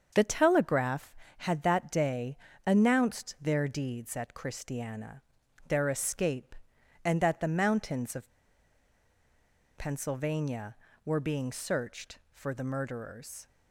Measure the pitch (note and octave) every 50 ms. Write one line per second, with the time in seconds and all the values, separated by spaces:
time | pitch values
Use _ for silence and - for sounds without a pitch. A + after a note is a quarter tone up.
0 | _ _ - - G#3+ - - - D#4 E4 F4+ E4 F#3 - D#3 C3+ B2+ B2+ C3 D3
1 | - - - - - - - - - F3+ E3+ D3 - F3 F3 F#3 - D3 - -
2 | - C#3 B2+ B2 A#2+ B2+ C#3 - - - - - _ F#3 G3 G#3 G#3+ A#3+ B3 C4
3 | B3 A3+ - - - - - _ C#3+ D#3 D3+ D3 C#3+ C#3 B2+ D3 C#3 B2+ A#2+ A#2+
4 | A#2 - - B2+ A#2+ _ - - - C3+ - - - - C3 A#2+ A#2 A2+ A2 G#2+
5 | A2 G#2+ A2+ C3+ _ _ _ _ _ _ _ _ - - D3+ C#3+ C#3+ C#3+ C3+ -
6 | - - - - F#3+ E3 C3+ B2+ - _ - - - _ _ _ _ _ _ _
7 | - E3+ E3 E3 F3 E3 D#3+ - - D#3+ D#3+ F3 G3 G#3 A3 G#3+ - - D3 B2+
8 | B3 - - C3+ - _ _ _ _ _ _ _ _ _ _ _ _ _ _ _
9 | _ _ _ _ _ _ _ _ _ _ _ _ _ _ _ - - D3+ C#3+ -
10 | - D3+ C3+ B2+ D3 D3+ D#3 D#3 D3+ C#3 B2 A#2 G#2+ G#2 A#2 - - _ - _
11 | _ D#3 D#3 D#3 C3 D#3 D3+ C#3 C3 B2+ - - - - F#3+ C#3 A#2+ - - -
12 | - _ - - _ _ _ - - C#3+ C3 B2 C3 C3 C3 C3+ C3+ B2 B2+ A#2
13 | A2 G#2 - A2+ C3 - - - - _ _ _ _ _